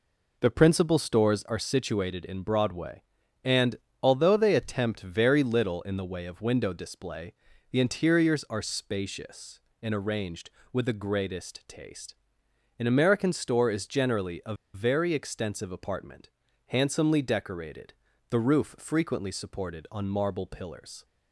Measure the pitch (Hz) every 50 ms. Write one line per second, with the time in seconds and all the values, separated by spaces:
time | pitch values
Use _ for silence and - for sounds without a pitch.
0 | _ _ _ _ _ _ _ _ - 120 - - 160 160 170 - 175 160 165 147
1 | - - - 113 107 107 104 101 - - 113 110 - - - 131 - - 113 101
2 | 92 92 90 90 85 82 95 95 90 107 110 107 107 101 87 87 78 67 58 -
3 | _ _ _ _ _ _ _ _ - 131 127 127 123 123 113 - _ _ _ _
4 | - 131 131 131 160 180 208 214 220 208 180 127 - - - - 123 113 107 -
5 | - 92 87 110 113 127 143 147 139 120 113 117 113 95 87 87 - 98 95 95
6 | 92 90 92 90 87 90 87 - 107 117 123 123 107 98 90 85 87 - - _
7 | - 87 78 80 85 90 _ _ _ - - - _ _ - 127 127 123 - -
8 | - 160 165 170 165 160 156 143 - _ 110 107 - - - - - _ 104 98
9 | 98 101 - - - - - - - - - _ _ _ _ _ - 110 107 104
10 | 95 107 107 107 98 90 85 - - - _ _ - _ - 127 120 127 113 101
11 | 98 101 104 101 98 92 92 87 - - - - _ - - - - - - -
12 | - - - _ _ _ _ _ _ _ _ _ _ _ _ - 117 117 123 131
13 | 156 185 202 196 - 185 165 - - - 123 120 120 117 104 104 - - - 139
14 | 131 127 117 104 95 90 87 - _ 110 107 - _ _ - 98 104 120 135 156
15 | 170 175 165 131 - - - - 113 107 98 - 107 90 92 - - - 95 -
16 | - 69 65 - - _ _ _ _ _ _ _ _ _ - 123 139 143 - -
17 | 156 156 156 151 135 117 113 101 - - 95 85 82 78 69 - - - _ _
18 | _ _ _ _ _ _ 120 117 113 131 151 147 110 - - - - - 151 160
19 | 160 - 127 73 98 95 - - - 95 - 101 95 90 82 80 78 - - 104
20 | 101 98 98 101 101 101 95 98 92 - - - 98 85 69 60 - - - -
21 | _ _ _ _ _ _